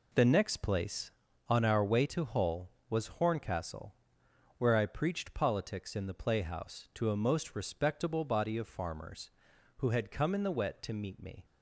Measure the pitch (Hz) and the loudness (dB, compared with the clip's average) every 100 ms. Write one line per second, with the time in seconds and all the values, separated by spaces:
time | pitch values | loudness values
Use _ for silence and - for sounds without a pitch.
0 | _ - 123 165 214 - - 92 98 - | _ 4 6 6 2 -4 0 0 0 -8
1 | - _ _ _ - 120 113 107 101 113 | -12 _ _ _ 0 2 4 4 4 2
2 | 143 - 143 123 90 82 92 _ _ 113 | 2 -2 -2 0 0 -2 -8 _ _ -2
3 | - - 170 165 - 85 - - 101 - | -2 0 0 2 -2 -4 -4 -12 -14 -18
4 | _ _ _ _ _ _ 120 110 104 - | _ _ _ _ _ _ 4 4 2 0
5 | 160 175 - - 139 104 - 95 - 104 | -2 -2 -10 0 0 0 -4 -10 -6 -6
6 | 95 92 - 110 82 85 - - - - | -4 -4 0 0 0 -6 -8 -14 -18 -2
7 | 113 104 113 156 - 107 - - 147 - | 0 2 2 0 -2 -8 -8 -2 -2 0
8 | 170 160 147 110 107 113 113 - 87 78 | -2 -2 0 0 0 -4 -6 -6 -6 -6
9 | 85 90 - _ _ _ _ - 127 117 | -10 -14 -16 _ _ _ _ -2 0 0
10 | 104 - 156 202 202 139 98 - - 110 | -2 -2 0 0 0 0 -2 -4 -8 -6
11 | 101 - 92 - - _ | -6 -8 -14 -14 -20 _